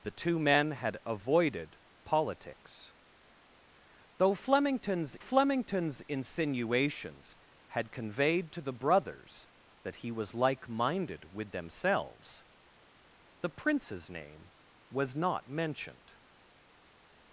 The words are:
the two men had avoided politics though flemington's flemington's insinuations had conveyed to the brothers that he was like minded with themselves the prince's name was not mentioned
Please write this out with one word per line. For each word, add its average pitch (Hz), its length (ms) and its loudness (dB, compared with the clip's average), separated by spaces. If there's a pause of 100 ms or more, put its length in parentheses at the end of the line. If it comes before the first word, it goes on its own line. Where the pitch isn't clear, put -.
the 104 80 -6
two 170 280 0
men 147 320 6
had 123 340 -2
avoided 113 720 2 (260)
politics - 920 -4 (1200)
though 190 160 6
flemington's 254 840 2
flemington's 254 920 2
insinuations 127 1300 0 (320)
had 113 220 -2
conveyed 139 600 0
to 170 100 -8
the 135 100 -4
brothers 123 760 0 (340)
that 92 140 -8
he 117 160 -6
was 110 220 -4
like 127 340 2
minded 117 680 -2
with 104 160 -6
themselves 85 920 -4 (960)
the 175 100 -2
prince's 226 600 -2
name 78 420 -14 (380)
was 131 260 -2
not 156 340 -2
mentioned - 640 -6 (1200)